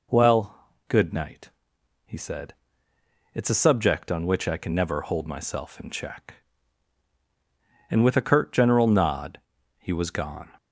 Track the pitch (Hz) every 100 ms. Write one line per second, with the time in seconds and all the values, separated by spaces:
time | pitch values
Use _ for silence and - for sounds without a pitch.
0 | _ 117 120 113 110 - _ _ _ 113
1 | 82 80 73 - - _ _ _ _ _
2 | _ 80 - 73 76 - _ _ _ _
3 | _ _ _ - - 113 160 123 107 80
4 | - 85 85 92 - 82 - 85 87 73
5 | - 82 76 71 - 71 69 - - -
6 | - - - - _ _ _ _ _ _
7 | _ _ _ _ _ _ _ _ _ 113
8 | 123 131 - 147 147 - 123 120 117 104
9 | 80 69 73 - _ _ _ _ - 85
10 | 82 - 76 76 - - _